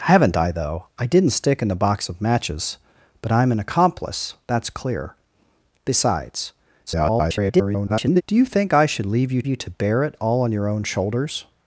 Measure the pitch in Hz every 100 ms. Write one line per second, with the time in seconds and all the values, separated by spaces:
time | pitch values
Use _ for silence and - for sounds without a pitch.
0 | - 185 123 82 85 85 76 82 - -
1 | 123 175 175 - 143 139 107 92 101 104
2 | - 90 107 120 - 78 - - _ _
3 | _ _ - 110 127 110 101 - 175 -
4 | - - - - - 120 - - 131 92
5 | 67 - _ _ _ _ _ _ - 127
6 | 127 85 62 - - _ _ _ - 85
7 | 82 113 82 92 98 185 196 101 101 110
8 | - 180 - 214 254 196 202 147 151 -
9 | 98 117 131 127 135 131 - 87 101 117
10 | 147 - 110 123 123 104 104 107 101 -
11 | 95 120 151 - - _